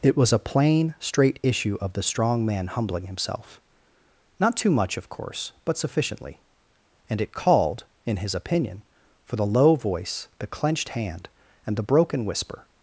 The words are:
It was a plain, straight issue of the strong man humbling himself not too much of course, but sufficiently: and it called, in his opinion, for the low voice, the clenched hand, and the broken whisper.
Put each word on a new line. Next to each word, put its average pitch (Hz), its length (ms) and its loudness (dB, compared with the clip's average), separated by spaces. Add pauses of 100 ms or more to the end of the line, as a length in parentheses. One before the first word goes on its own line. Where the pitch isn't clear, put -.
It 139 160 6
was 131 160 6
a 113 60 4
plain, 156 600 2
straight - 440 2
issue 113 360 0
of 95 140 -4
the 98 100 -6
strong 117 420 0
man 98 220 -2
humbling 92 380 -4
himself - 560 -10 (800)
not 226 160 0
too 208 140 0
much 104 260 0
of - 100 -10
course, - 460 -12 (120)
but 160 120 -2
sufficiently: - 640 -4 (680)
and 107 140 -2
it 107 100 -4
called, 107 540 2 (220)
in 107 100 -2
his 92 160 -6
opinion, 104 500 -2 (400)
for - 120 -8
the 107 100 0
low 131 300 6
voice, 92 540 -6 (100)
the 107 80 -8
clenched - 420 -4
hand, 90 400 -8 (340)
and 107 140 -2
the 110 60 -2
broken 135 440 2
whisper. - 440 -8 (140)